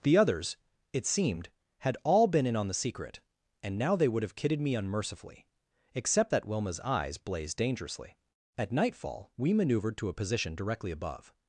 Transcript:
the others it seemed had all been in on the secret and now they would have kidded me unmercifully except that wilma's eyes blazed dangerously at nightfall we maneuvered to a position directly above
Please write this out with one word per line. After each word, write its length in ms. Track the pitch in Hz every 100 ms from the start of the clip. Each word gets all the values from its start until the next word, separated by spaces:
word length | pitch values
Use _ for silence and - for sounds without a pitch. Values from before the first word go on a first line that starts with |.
the 140 | 139 175
others 400 | 196 85 85 - _ _ _
it 120 | 135
seemed 460 | - - 165 85 87 _ _ _
had 180 | 135 123
all 240 | 151 196 226
been 200 | 165 127
in 80 |
on 120 | 113 98
the 60 |
secret 480 | 95 127 - 71 - _ _ _ _
and 160 | 101 98
now 180 | 139
they 120 | 196 143
would 160 | 113
have 120 | 107
kidded 260 | - 147 151
me 140 | 147
unmercifully 720 | 117 98 104 101 - - - _ _ _ _ _
except 380 | 127 - 208 220
that 140 | 123
wilma's 360 | - 107 101 85
eyes 360 | 123 120 69 73
blazed 420 | - 87 76 -
dangerously 600 | 120 123 80 - - _ _ _ _ -
at 140 | 107
nightfall 600 | 127 233 - - 110 - -
we 160 | 139
maneuvered 440 | 214 170 113 107 107
to 100 | 104
a 40 |
position 420 | 82 98 113 85
directly 360 | 80 101 110 95
above 440 | 78 82 67 - _